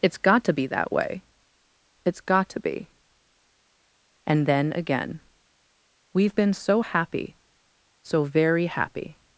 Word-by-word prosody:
It's 185 -2 +2
got 195 +6 +5
to 180 - +3
be 135 -3 -1
that 130 - -2
way, - - -2 0.8
it's 180 +1 -1
got 190 0 +2
to - - -8
be," - - -5 1.4
And 150 -1 +2
then 145 +1 +2
again: 160 -3 -3 0.9
"We've 200 +2 +2
been 205 -2 +3
so 200 +3 +2
happy, 170 -8 -2 0.7
so 160 -2 0
very 160 +4 +2
happy..." 175 - -5
170 Hz, 130 wpm, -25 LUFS, 155-190 Hz, 1.4 s, got